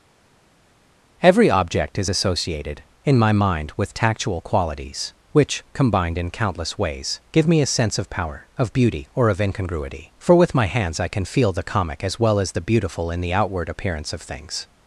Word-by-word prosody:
Every 185 +2 +8
object 90 -3 0
is 100 0 -1
associated 85 -5 -2 0.2
in 135 -5 +5
my 110 -1 +5
mind 95 -8 +1
with 100 -2 -3
tactual 110 -7 -1
qualities 80 - -3 0.2
which, 145 -3 +3
combined 105 - +1
in 85 0 -4
countless - - -4
ways, 70 -2 -3
give 160 -1 +4
me 165 -3 +6
a 140 - +2
sense 115 -4 +1
of - - -5
power, - - -7
of 130 -6 -1
beauty, 105 - +1
or 125 -4 +3
of 105 0 0
incongruity: 90 -8 -5
for 175 - +5
with 175 -2 +5
my 130 -4 +4
hands 95 -7 -2
I - - -2
can - - -4
feel - - +2
the - - -5
comic - - -3
as 95 - -3
well 110 -3 +3
as 95 -5 -1
the - - -4
beautiful 95 -5 -1
in 85 +1 -5
the 90 +1 -3
outward 95 -5 -1
appearance 85 -7 -5
of - - -11
things. - - -8
100 Hz, 185 wpm, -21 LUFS, 85-115 Hz, 0.2 s, Every